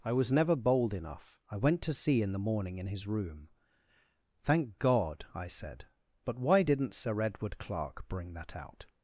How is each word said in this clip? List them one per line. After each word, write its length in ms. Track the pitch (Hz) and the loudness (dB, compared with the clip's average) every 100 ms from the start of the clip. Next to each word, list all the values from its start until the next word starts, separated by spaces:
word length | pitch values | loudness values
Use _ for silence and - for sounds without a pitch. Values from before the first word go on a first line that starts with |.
I 100 | 113 | 0
was 180 | 123 120 | 0 4
never 240 | 139 160 | 4 4
bold 380 | 151 117 131 117 | 2 4 4 2
enough. 460 | 98 80 76 - - _ | -2 -6 -12 -16 -20 _
I 80 | 101 | 0
went 240 | 135 170 | 2 2
to 100 | - | -2
see 280 | - - 127 | 0 2 2
in 100 | 101 | 2
the 80 | 98 | 0
morning 380 | 104 107 95 92 | 0 0 -2 -4
in 80 | 95 | -4
his 200 | 101 98 | -4 -2
room." 420 | 107 90 76 73 _ _ _ _ _ _ _ _ _ | -2 -2 -8 -18 _ _ _ _ _ _ _ _ _
"Thank 380 | - 165 123 - | 0 0 0 0
God," 480 | 131 123 82 76 - | 4 4 2 -6 -10
I 140 | 87 87 | -10 -6
said, 380 | - 78 62 - _ _ _ | -6 -8 -12 -18 _ _ _
"but 140 | - 120 | -6 -4
why 240 | 127 196 | 4 4
didn't 320 | 151 139 127 | 6 2 2
Sir 260 | - 120 107 | -2 -2 0
Edward 380 | 110 - 104 - | -2 -2 -8 -6
Clarke 500 | - 92 71 - - | -6 -4 -4 -8 -8
bring 260 | 95 87 | -8 -6
that 220 | 82 76 - | -10 -10 -12
out?" 300 | 71 - - _ | -14 -16 -20 _